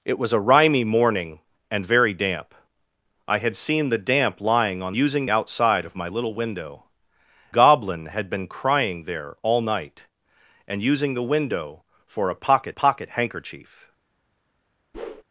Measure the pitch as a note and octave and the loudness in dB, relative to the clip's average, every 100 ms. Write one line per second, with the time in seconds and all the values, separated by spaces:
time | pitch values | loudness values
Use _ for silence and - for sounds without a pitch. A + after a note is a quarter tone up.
0 | - G#2+ A#2 A2+ G#2 C#3 D#3 C#3 A2 A2+ | -4 -4 0 0 6 6 6 4 2 4
1 | A#2 G2+ E2 D#2 _ _ _ G#2 F#2 A#2+ | 4 2 -6 -14 _ _ _ -6 2 2
2 | A#2 F2 G2 E2+ - _ _ _ _ _ | 2 0 -4 -4 -10 _ _ _ _ _
3 | _ _ - G#2 A#2 - - D#3 C#3+ A2+ | _ _ -4 -2 -2 -4 -2 -2 0 -2
4 | F#2+ C#3 A#2+ - G#2 A#2+ G#2+ F#2 F#2 G#2+ | 0 2 0 -2 0 2 2 -2 -6 -2
5 | C#3+ C#3+ B2+ A2 - - A#2 G2 E2 F#2 | 0 0 0 0 -2 0 2 2 -2 -8
6 | F2 G#2+ A#2+ G#2+ A#2 F#2 D#2 D2 _ _ | -6 -4 -6 -4 -6 -6 -10 -14 _ _
7 | _ _ _ _ _ A2+ C3 D3 G2 E2+ | _ _ _ _ _ 6 8 6 2 -6
8 | D#2+ G2 G2 G2 F#2 - C3 C#3+ A2+ F2 | -6 -8 -4 -6 -6 -4 0 0 0 -6
9 | E2 E2 D2 - A2 A#2+ A2 G#2 D2 - | -8 -8 -10 -6 0 0 0 -4 -6 -18
10 | - _ _ _ _ _ - G2+ A#2 C#3+ | -20 _ _ _ _ _ -10 -4 0 0
11 | C#3+ B2 B2 D3+ C#3+ F#2+ D2+ D#2 _ _ | -2 -4 -2 -2 -2 -4 -6 -14 _ _
12 | _ - F#2+ F2 - - - - C#3+ C3+ | _ -4 -4 -2 2 0 0 0 0 0
13 | E2+ - A#2+ D#2+ - C#2 - - _ _ | -6 -4 -4 -6 -12 -16 -20 -20 _ _
14 | _ _ _ _ _ _ _ _ _ - | _ _ _ _ _ _ _ _ _ -14
15 | - - _ | -14 -14 _